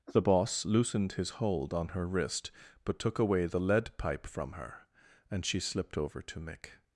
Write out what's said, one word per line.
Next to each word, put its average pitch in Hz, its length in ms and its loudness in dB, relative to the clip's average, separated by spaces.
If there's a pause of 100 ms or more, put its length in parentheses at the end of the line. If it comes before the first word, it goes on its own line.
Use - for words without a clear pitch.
The 113 140 6
Boss 92 440 4
loosened 107 480 2
his - 280 -4
hold 85 320 -2
on 85 160 -2
her 87 180 -4
wrist, 90 440 -2 (320)
but - 160 -4
took - 200 0
away 101 260 4
the 87 140 -2
lead 101 380 2
pipe 73 300 -4
from 71 260 -6
her, - 340 -14 (420)
and 92 160 -4
she - 140 0
slipped - 380 -4
over 73 240 -2
to - 180 -12
Mick. - 420 -14 (140)